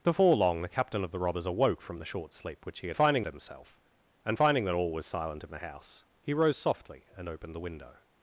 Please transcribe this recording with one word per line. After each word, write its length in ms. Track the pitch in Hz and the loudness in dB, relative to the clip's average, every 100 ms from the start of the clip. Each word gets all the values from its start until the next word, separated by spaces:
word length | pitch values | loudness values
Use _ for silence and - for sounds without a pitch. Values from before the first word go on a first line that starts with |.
Before 320 | - 165 190 | 2 6 8
long 280 | 131 92 85 | 8 6 4
the 60 | 87 | -2
captain 340 | - 127 107 | -2 -2 -2
of 80 | 90 | -2
the 80 | 90 | 0
robbers 260 | 90 85 | 0 0
awoke 340 | 85 92 127 98 | -2 2 2 2
from 200 | - 85 | -6 -10
the 60 | |
short 280 | 82 95 78 | -8 -8 -8
sleep 320 | - 85 78 | -10 -10 -10
which 140 | - - | -12 -10
he 80 | 87 | -6
had 100 | 82 | 2
finding 260 | 151 143 92 | 2 2 -2
himself, 540 | 73 - 67 - _ _ _ _ _ 110 | -8 -14 -14 -20 _ _ _ _ _ -4
and 140 | 92 | 2
finding 260 | 151 143 | 2 2
that 100 | 98 | 2
all 180 | 87 87 | 0 0
was 120 | 80 | -4
silent 380 | - 87 80 76 | -6 -6 -6 -8
in 80 | 78 | -12
the 80 | 78 | -12
house, 460 | 85 76 - - _ _ | -12 -12 -14 -16 _ _
he 120 | - | -6
rose 240 | 147 160 139 | 0 2 2
softly 500 | 160 - - 69 _ 92 | -2 -2 -6 -20 _ -12
and 100 | 87 | -10
opened 280 | 78 82 | -8 -8
the 100 | 82 | -8
window. 320 | 87 80 64 - _ _ | -8 -10 -16 -20 _ _